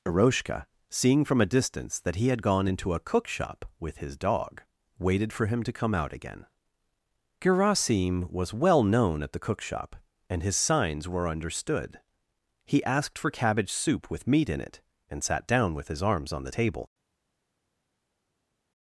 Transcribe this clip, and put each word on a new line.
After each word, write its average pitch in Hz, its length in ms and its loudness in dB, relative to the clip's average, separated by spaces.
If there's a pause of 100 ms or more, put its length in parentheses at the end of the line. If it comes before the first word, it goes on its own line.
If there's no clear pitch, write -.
Eroshka, 98 600 2 (240)
seeing 135 340 4
from 135 160 2
a 98 120 4
distance - 480 -2
that 85 160 -2
he 117 140 0
had 123 120 0
gone 95 260 4
into 95 280 0
a 82 60 -2
cookshop - 640 -4 (140)
with 78 180 -8
his 71 180 -10
dog, 95 460 -4 (360)
waited 98 360 0
for 113 140 0
him 120 160 0
to 117 100 -4
come 113 200 -2
out 80 200 -2
again. - 320 -14 (960)
Gerasim 113 920 2
was 90 220 -4
well 151 300 6
known 98 380 4
at 71 120 -8
the 82 100 -8
cookshop, - 520 -6 (340)
and 87 120 -2
his 95 160 0
signs 85 500 0
were 87 200 -2
understood. 80 720 -6 (680)
He - 200 0
asked 139 320 -2
for - 140 -4
cabbage 110 400 0
soup - 380 -2
with - 180 -6
meat 139 220 2
in 71 120 -2
it, - 200 -14 (280)
and 71 140 -8
sat - 260 -4
down 117 260 2
with 71 140 -8
his 76 140 -6
arms 90 300 -2
on 69 120 -8
the 65 80 -8
table. 98 400 -4 (2000)